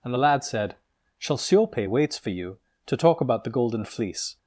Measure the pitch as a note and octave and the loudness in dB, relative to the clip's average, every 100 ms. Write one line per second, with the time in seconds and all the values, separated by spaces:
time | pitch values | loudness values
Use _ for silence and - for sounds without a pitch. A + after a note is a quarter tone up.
0 | B2+ B2 C#3+ C#3+ - A2+ G2+ - _ _ | -4 0 2 2 0 -4 -4 -6 _ _
1 | _ _ - C#3+ - F#3+ A3 - G2 A#2+ | _ _ -4 -4 4 4 4 -2 0 0
2 | D3+ - A2+ F2+ F2+ G2 _ _ - C3+ | 0 -2 -6 -6 -6 -10 _ _ -6 4
3 | E3 E3 C3 A2+ - B2+ A#2+ A2+ G#2 - | 4 4 0 0 0 0 0 -2 -6 -6
4 | G#2 - - - | -6 -6 -10 -12